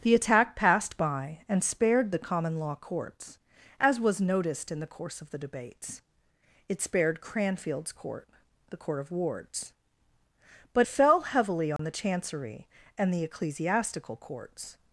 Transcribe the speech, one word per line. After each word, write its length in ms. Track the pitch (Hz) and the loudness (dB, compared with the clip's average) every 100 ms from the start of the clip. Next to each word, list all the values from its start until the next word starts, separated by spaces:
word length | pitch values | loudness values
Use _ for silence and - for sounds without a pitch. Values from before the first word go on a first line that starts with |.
The 140 | 226 | 8
attack 400 | 233 226 220 233 | 6 8 6 4
passed 420 | - 202 185 - - | 4 4 4 0 -2
by 420 | 156 139 135 156 - | -2 -2 -6 -12 -2
and 160 | 190 | 0
spared 480 | - - 226 240 220 | 0 2 4 4 2
the 80 | 175 | -4
Common 380 | - 175 165 160 | -2 -2 -2 -4
Law 180 | 156 | -6
Courts, 640 | 143 - 170 117 _ - - _ _ - _ | -8 -8 -8 -8 _ -20 -20 _ _ -20 _
as 200 | 269 240 | 2 4
was 200 | 226 190 | 2 2
noticed 520 | 185 190 165 143 - | 2 2 0 -4 -8
in 80 | 156 | -8
the 80 | 156 | -8
course 340 | - 165 - | -10 -12 -12
of 80 | 151 | -12
the 80 | 147 | -10
debates; 640 | 139 135 120 - - - _ _ _ _ _ _ - | -10 -12 -14 -14 -16 -16 _ _ _ _ _ _ -8
it 140 | 196 | -6
spared 400 | - 190 160 160 | 0 2 2 -2
Cranfield's 720 | - 220 196 185 160 147 160 | -8 -4 -2 -2 -4 -6 -8
Court, 360 | - - 113 - _ _ _ _ | -12 -10 -10 -14 _ _ _ _
the 60 | - | -10
Court 220 | - 143 | -6 -6
of 120 | 143 | -4
Wards. 640 | 175 170 98 - - - _ _ _ _ _ _ _ _ - _ | -4 -4 -4 -8 -10 -10 _ _ _ _ _ _ _ _ -20 _
But 140 | 247 | 2
fell 360 | 240 - 277 339 | 2 6 6 6
heavily 500 | - 269 202 165 156 | 4 0 2 0 0
on 140 | 147 | -2
the 120 | 156 - | -4 -4
Chancery 680 | 202 180 - 151 123 107 - - - - | -2 -2 -4 -8 -10 -12 -18 -20 -16 -2
and 120 | 190 | 0
the 120 | 180 | 2
Ecclesiastical 920 | 160 - 165 147 165 214 214 165 - 113 | -2 -4 -6 -2 0 0 0 -8 -10 -12
Courts. 600 | - 127 107 - - - _ | -12 -14 -14 -16 -16 -18 _